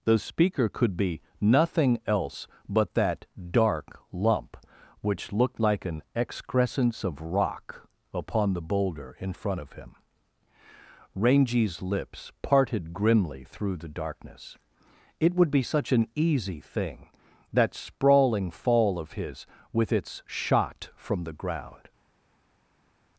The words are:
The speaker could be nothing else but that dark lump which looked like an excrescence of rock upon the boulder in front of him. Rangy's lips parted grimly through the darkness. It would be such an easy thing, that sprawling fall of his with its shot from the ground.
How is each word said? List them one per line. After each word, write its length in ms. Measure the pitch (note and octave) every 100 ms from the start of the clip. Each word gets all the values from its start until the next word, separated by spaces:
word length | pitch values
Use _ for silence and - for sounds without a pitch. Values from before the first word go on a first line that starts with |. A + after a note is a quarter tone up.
The 140 | - A2
speaker 500 | - - F#3 - A2+
could 300 | - A#2 F2
be 240 | F#2+ D#2+ _ _
nothing 600 | G#2 C3 E3+ - C3+ A#2 -
else 400 | G#2 C#2+ - - - -
but 280 | G2 G#2
that 300 | - G2 E2 - - F2
dark 480 | A2+ A2 D#2+ - - _
lump 460 | F2+ G#2+ F2+ A#1+ - - - - _
which 300 | G#2 G2 -
looked 280 | G#2 B2+ -
like 260 | A2 G#2+
an 160 | F2+ D#2 _
excrescence 880 | A#2 A#2+ - - B2+ B2+ - A#2+ A2+
of 180 | F#2 D2
rock 680 | E2 F#2 F#2+ - - - - _ _
upon 400 | F#2 - A2+ G#2
the 80 | F2+
boulder 540 | D#2+ G2+ G2 D2+ C2 -
in 140 | G2
front 280 | F2+ G#2 F2+
of 120 | C#2+
him. 220 | - - - _ _ _ _ _ _ - - - - -
Rangy's 680 | F#2+ A#2 C#3+ B2+ A#2+ G#2+ F2
lips 500 | F#2 G2 - - - _
parted 520 | - C#3 C3 G#2+ E2
grimly 500 | F2+ G#2+ A2+ E2+ C2+
through 340 | C2+ - G2+ F2
the 120 | D#2+
darkness. 680 | D#2 D#2+ D#2 D#2+ D#2+ - - _ _ _ _ _ _
It 160 | E3
would 160 | F3 E3
be 120 | C#3
such 300 | B2 D3+ -
an 140 | A#2+ A2+
easy 460 | - E3 C#3+ G2 D#2
thing, 480 | - A2 F2+ B1+ - _ _ _ _
that 220 | A#2 A2+
sprawling 760 | - - _ C#3 C#3 C3+ G#2+ F#2
fall 480 | - - A#2+ G#2+ F2
of 140 | E2+
his 340 | - D#2+ C#2+ - - _
with 180 | A2 A2
its 320 | G#2+ - - -
shot 640 | - - B2+ F2 - -
from 300 | _ - G2
the 80 | E2
ground. 540 | D#2 F#2 D#2+ - - - _ _ _ _ _ _ _ _ _ _ _ _